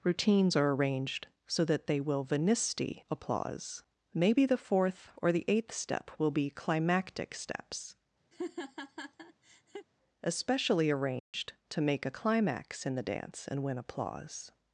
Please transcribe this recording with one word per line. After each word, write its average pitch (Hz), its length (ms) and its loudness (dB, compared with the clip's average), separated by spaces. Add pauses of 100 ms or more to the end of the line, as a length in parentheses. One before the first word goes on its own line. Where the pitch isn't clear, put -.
Routines 185 520 4
are 143 160 4
arranged 135 560 0 (180)
so - 200 0
that 151 200 0
they 147 140 0
will 139 260 0
venisti - 840 0
applause. - 720 -4 (300)
Maybe 220 320 4
the 262 120 2
fourth 190 540 0 (100)
or 175 100 4
the 170 160 2
eighth 220 240 2
step - 460 -6
will 156 140 2
be 143 180 0
"climactic" 170 840 -2
steps, - 600 -10 (2250)
especially 170 720 2
arranged 135 640 -4 (160)
to 170 120 -2
make 143 240 0
a 135 60 -2
climax 220 760 -2
in 131 100 -2
the 127 60 -2
dance - 460 -6
and 139 160 -4
win 135 140 -2
applause. - 760 -8 (220)